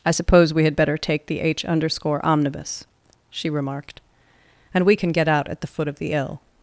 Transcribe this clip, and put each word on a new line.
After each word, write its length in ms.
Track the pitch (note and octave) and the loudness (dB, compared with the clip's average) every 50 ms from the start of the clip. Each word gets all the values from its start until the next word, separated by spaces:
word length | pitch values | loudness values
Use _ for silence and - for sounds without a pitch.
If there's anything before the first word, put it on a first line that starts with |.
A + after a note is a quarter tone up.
| _ | _
"I 60 | E3 | -2
suppose 420 | E3 - E3 - F#3 F3 E3+ D#3 | -2 0 2 6 6 6 6 6
we 120 | D#3 D#3+ D#3 | 2 2 2
had 120 | D#3 D3 | 2 2
better 220 | - D#3 D3 D3 | 2 0 0 0
take 300 | D3+ - - D3+ D3+ - | -4 -2 -4 -4 -4 -4
the 140 | - D#3+ - | -6 -6 -2
h 220 | - D#3+ D3+ - - | -2 -2 -2 -2 -4
underscore 640 | - E3+ D#3+ D#3+ D#3+ - - - D#3 D3 - - | -2 -2 0 0 -2 -4 -4 -4 -4 -4 0 0
omnibus," 600 | E3 D#3 D3+ D3 C#3+ C#3+ D3 D3+ - - - - _ _ _ _ _ _ _ _ _ | 2 2 2 2 0 -4 -8 -12 -12 -12 -12 -14 _ _ _ _ _ _ _ _ _
she 220 | - - - E3 | -12 -8 -6 -4
remarked, 500 | D3+ D3 C#3 C3+ C#3 C#3 - - - - _ _ _ _ _ _ _ _ _ _ _ _ _ _ - | -4 -4 -4 -6 -8 -10 -12 -14 -20 -20 _ _ _ _ _ _ _ _ _ _ _ _ _ _ 0
"and 100 | F3+ F3+ | 2 4
we 120 | G3 G#3+ | 4 4
can 180 | G#3+ - F3 | 4 2 0
get 160 | D#3 E3 D#3 D#3+ | 0 2 2 2
out 220 | D#3 D3 C#3 - | 2 0 0 -4
at 100 | - - | -8 -10
the 80 | - - | -10 -12
foot 200 | - - D#3 D3+ | -6 -6 -6 -6
of 100 | C#3+ _ | -6 _
the 160 | D3 C#3+ | -6 -4
'ill." 280 | D3+ D3 C3+ D3+ D#3+ - _ _ _ _ | -2 -4 -4 -4 -10 -14 _ _ _ _